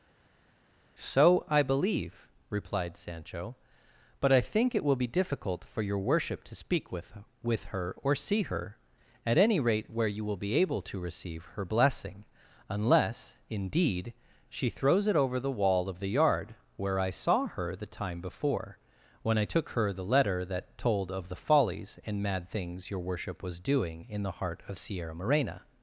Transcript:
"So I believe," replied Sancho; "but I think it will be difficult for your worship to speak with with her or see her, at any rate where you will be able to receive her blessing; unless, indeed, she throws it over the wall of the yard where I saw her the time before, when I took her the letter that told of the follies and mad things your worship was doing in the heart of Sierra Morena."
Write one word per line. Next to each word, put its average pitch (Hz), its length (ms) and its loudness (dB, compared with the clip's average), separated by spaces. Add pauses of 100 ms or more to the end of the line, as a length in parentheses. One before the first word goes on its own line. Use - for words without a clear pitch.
(960)
"So 170 500 4
I 151 140 4
believe," 135 640 0 (220)
replied 95 480 -2
Sancho; 87 580 -8 (640)
"but 135 120 4
I 131 100 8
think 233 320 0
it 208 100 0
will 139 120 4
be 123 120 0
difficult 120 560 -2
for - 200 -4
your 101 160 0
worship 113 460 0
to 104 100 -10
speak - 360 -2
with 104 220 -8 (300)
with 117 220 0
her 92 360 -4
or 139 140 2
see 214 280 0
her, 90 340 -6 (460)
at 120 140 2
any 202 220 6
rate 113 320 2
where 113 160 2
you 104 180 -2
will 104 120 -2
be 101 180 -2
able 156 260 2
to - 180 -6
receive 85 440 -6 (100)
her 101 100 -6
blessing; 104 640 0 (420)
unless, 110 680 2 (100)
indeed, 101 640 0 (380)
she 123 200 -2
throws 170 360 2
it 202 100 2
over 127 240 2
the 135 120 -2
wall 95 360 4
of 90 120 -6
the 98 100 -2
yard 113 460 2 (220)
where 98 200 0
I 95 140 0
saw 226 340 0
her 90 300 -4
the 101 100 -8
time 87 340 -6
before, 98 600 -4 (420)
when 110 160 2
I 104 80 2
took - 260 0
her 104 240 0
the 90 120 -6
letter 101 400 2
that 92 340 -6
told 101 320 0
of 92 180 -4
the - 80 -8
follies 95 680 0
and 104 160 -2
mad 95 260 -2
things 90 440 -6
your 95 80 -2
worship 90 420 -4
was 87 180 -6
doing 87 480 -2
in 104 140 -4
the 98 160 -2
heart 85 300 -2
of 95 100 -8
Sierra 85 380 -6
Morena." 107 480 -2 (180)